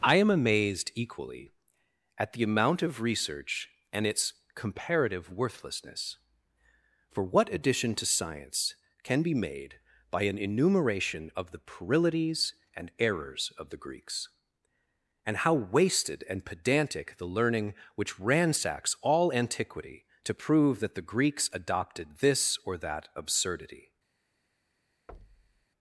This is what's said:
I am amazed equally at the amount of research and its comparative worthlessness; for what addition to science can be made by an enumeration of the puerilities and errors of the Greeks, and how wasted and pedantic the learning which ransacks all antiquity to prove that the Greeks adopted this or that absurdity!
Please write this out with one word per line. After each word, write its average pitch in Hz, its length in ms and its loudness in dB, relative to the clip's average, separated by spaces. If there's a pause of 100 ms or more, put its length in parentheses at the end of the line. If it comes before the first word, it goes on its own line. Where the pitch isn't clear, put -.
I 135 120 8
am 208 160 6
amazed 107 640 2
equally 65 560 -8 (640)
at - 160 -4
the 117 80 -4
amount 110 400 4
of 131 220 -2
research 82 680 -4 (240)
and 107 140 2
its - 260 0 (220)
comparative 104 760 -2
worthlessness; - 880 -6 (920)
for - 160 -2
what 196 300 2
addition 131 420 0
to - 200 0
science 76 580 -6 (300)
can 131 180 0
be 165 140 0
made 69 440 -4 (300)
by 90 140 0
an 101 160 0
enumeration 104 960 2
of 92 160 -6
the - 60 -14
puerilities 160 960 0 (200)
and 87 260 -10
errors 82 580 0
of 73 120 -12
the 78 60 -10
Greeks, - 520 -12 (1000)
and 107 120 -4
how 165 160 2
wasted 117 760 2
and 95 180 -6
pedantic 127 680 -2
the 90 100 -8
learning 107 480 0 (220)
which 104 240 -4
ransacks 131 800 0
all 160 320 4
antiquity 117 720 -4 (180)
to - 100 -2
prove 147 460 4
that 107 140 -4
the 85 140 -10
Greeks 143 460 0
adopted 87 600 -4
this - 500 2
or 92 100 -4
that 78 400 -8
absurdity! 78 800 -6 (1900)